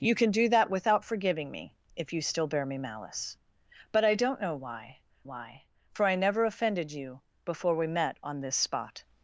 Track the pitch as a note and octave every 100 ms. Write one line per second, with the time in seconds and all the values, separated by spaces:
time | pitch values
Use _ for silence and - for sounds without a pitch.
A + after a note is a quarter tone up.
0 | G#3+ A#3 A3+ G#3 A#3 A3+ G#3 F#3 A3 G#3+
1 | - A3 F#3+ D3+ C#3+ E2 E2+ _ _ -
2 | D#3 E3 - - D3+ D3 C3+ C3+ C3 A2
3 | G2 - - - _ _ _ - - G#3+
4 | G#3+ G#3+ B3 C4+ F#3+ D3 B2+ A#2 A2 -
5 | _ _ C3+ B2+ A#2 C3 _ _ _ -
6 | G3+ F#3 F#3+ G#3 A3+ - A3+ F#3+ D#3 D3
7 | C3+ B2+ _ _ - D#3+ F3+ E3 D#3+ E3+
8 | D3 - D3 C#3+ C3+ - - C3 A#2 -
9 | _ _